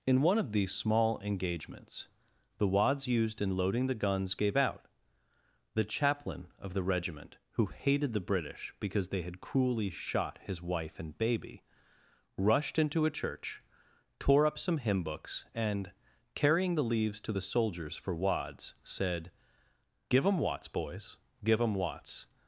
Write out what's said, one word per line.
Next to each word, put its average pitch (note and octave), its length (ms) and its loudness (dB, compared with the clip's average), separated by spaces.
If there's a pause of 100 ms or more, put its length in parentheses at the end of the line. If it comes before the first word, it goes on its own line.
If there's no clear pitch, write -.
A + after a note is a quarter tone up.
In C3 160 4
one F#3+ 160 4
of C#3 120 -2
these G2+ 220 2
small A2+ 480 2
engagements F#2 840 -6 (500)
the G2+ 100 2
wads A#2 400 2
used A2+ 320 2
in F#2+ 160 2
loading G2 300 2
the C3 160 -2
guns G2 320 0
gave G#2 240 0
out. C3 300 -2 (880)
The A2 100 2
chaplain G2 640 -2 (100)
of F2+ 160 -10
the F#2+ 100 0
regiment, F2+ 540 -2 (140)
who G#2+ 160 2
hated C#3 460 0
the G2+ 140 -2
British E2+ 520 -2
because G2 300 0
they F#2+ 120 -2
had F2 200 -8
cruelly A#2+ 500 0
shot - 500 -4
his F2+ 180 -6
wife E2+ 400 -4
and D#2+ 180 -8
baby, - 460 -2 (720)
rushed A2+ 440 2
into D#3 260 2
a D#3 60 2
church, - 520 -6 (560)
tore C#3+ 280 6
up D3+ 120 -2
some E3+ 180 0
hymn G#2 260 2
books, - 500 -6
and, G#2 380 -2 (440)
carrying F3 400 2
the D3+ 80 2
leaves A2 380 0
to - 120 -4
the G2 100 0
soldiers F2 560 -2
for - 180 -4
wads, E2 600 -2 (100)
said: F2 480 -2 (760)
"Give C3+ 160 4
'em F#3+ 140 2
Watts, D#2 300 -2
boys! E2 480 -6 (260)
Give A2 180 4
'em A2 140 2
Watts!" E2+ 520 -4 (200)